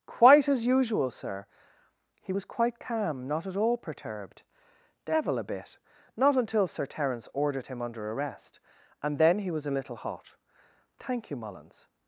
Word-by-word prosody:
"Quite 280 +4 +9
as 255 -5 +2
usual, 240 - +2
sir." 100 -3 -7 0.8
"He 185 - -4
was 195 0 -2
quite 235 0 -1
calm, 160 - -3
not 155 +6 -2
at 190 0 -6
all 230 +3 +3
perturbed?" - - -10 0.6
"Devil 315 -1 0
a - - -2
bit; - - -8 0.4
not 275 +1 +4
until 220 -6 +2
Sir 140 - -3
Terence 130 -6 -3
ordered 140 -2 -1
him 125 -2 -7
under 115 -3 -6
arrest, 140 +3 -6 0.4
and 150 -1 -2
then 165 +5 +6
he 190 -3 -3
was 155 -2 -4
a 140 - -1
little 135 -1 -4
hot." - - -9 0.6
"Thank 245 - -5
you, 145 - -4
Mullins." 110 -5 -12
165 Hz, 165 wpm, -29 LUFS, -, 0.8 s, Quite